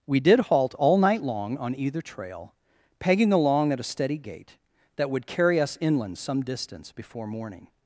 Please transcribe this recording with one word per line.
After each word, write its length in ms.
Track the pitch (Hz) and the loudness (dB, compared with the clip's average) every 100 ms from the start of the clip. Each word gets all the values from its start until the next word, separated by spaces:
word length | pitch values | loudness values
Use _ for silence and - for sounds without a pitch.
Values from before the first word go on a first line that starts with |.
We 140 | - 139 | 0 2
did 200 | 143 240 | 6 4
halt 320 | - 147 131 | 4 2 2
all 220 | - 143 190 | 2 4 6
night 240 | 190 220 | 4 2
long 360 | 135 107 101 131 | -4 -6 -6 -6
on 180 | 123 | -6
either 260 | 131 139 156 | -4 -4 -6
trail, 520 | - - 92 87 87 _ _ _ _ _ | -10 -12 -12 -12 -16 _ _ _ _ _
pegging 340 | 180 190 220 | 2 4 6
along 380 | 190 143 143 151 | 6 4 4 2
at 80 | 131 | -2
a 40 | |
steady 340 | 117 - 135 151 | -6 -4 -4 -4
gait, 400 | 104 82 - _ _ _ _ - | -10 -16 -18 _ _ _ _ -6
that 120 | 143 | -4
would 160 | 131 | -4
carry 340 | - - 175 170 | -6 0 2 2
us 180 | 143 - | 0 -2
inland 360 | 160 147 104 87 | 0 0 -2 -8
some 260 | - 135 | -4 -4
distance 480 | 127 127 - 82 78 | -4 -8 -8 -12 -16
before 360 | - 127 120 110 | -16 -14 -12 -10
morning. 400 | 110 110 87 - _ | -8 -10 -14 -20 _